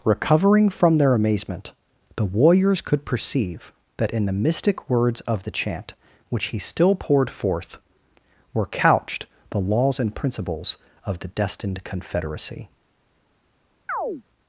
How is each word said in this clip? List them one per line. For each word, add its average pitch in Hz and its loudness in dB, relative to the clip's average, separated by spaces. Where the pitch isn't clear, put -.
Recovering 196 4
from 165 4
their 139 4
amazement, 107 0
the 113 0
warriors 175 2
could 143 -2
perceive 104 -4
that 110 0
in 110 0
the 98 -2
mystic 151 -2
words 120 2
of 107 -4
the 104 -6
chant, - -6
which 110 -4
he 113 -8
still 185 2
poured 139 0
forth, - -4
were 107 0
couched - 0
the 104 -2
laws 117 0
and 110 -2
principles 87 -4
of 95 -4
the - -10
destined 95 -4
confederacy. 85 -6